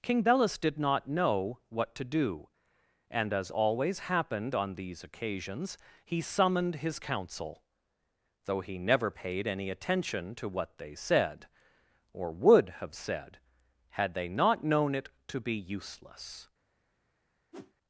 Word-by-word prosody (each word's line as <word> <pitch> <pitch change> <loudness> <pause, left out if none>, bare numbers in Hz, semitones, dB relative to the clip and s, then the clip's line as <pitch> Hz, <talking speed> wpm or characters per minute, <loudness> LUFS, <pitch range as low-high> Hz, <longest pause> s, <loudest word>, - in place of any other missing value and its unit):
King 245 -1 +2
Belus 240 -2 +5
did 155 -2 -1
not 140 -2 +1
know 125 - +1
what 115 0 -2
to 135 - -6
do, 125 - -1 0.6
and 110 -3 -1
as 95 -3 -2
always 115 - +1
happened 130 - -1
on 100 -2 -1
these 90 -3 -10
occasions 110 - -6 0.3
he 170 -1 -2
summoned 180 -2 +2
his 160 0 -3
council, 95 -3 -6 0.8
though 95 -1 -1
he 95 0 -9
never 115 +3 +3
paid 95 +3 -5
any 100 -3 -3
attention 115 - -2
to 110 - -6
what 95 -1 -6
they 75 - -12
said, - - +1 0.7
or 85 -3 -5
would 80 - +9
have - - -9
said, - - -6 0.5
had 100 -3 -1
they 90 -1 -3
not 205 - +4
known 150 -2 +3
it 135 - -4 0.2
to 135 - -5
be 115 0 -2
useless. 100 -4 -10
115 Hz, 135 wpm, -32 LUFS, 95-155 Hz, 0.8 s, would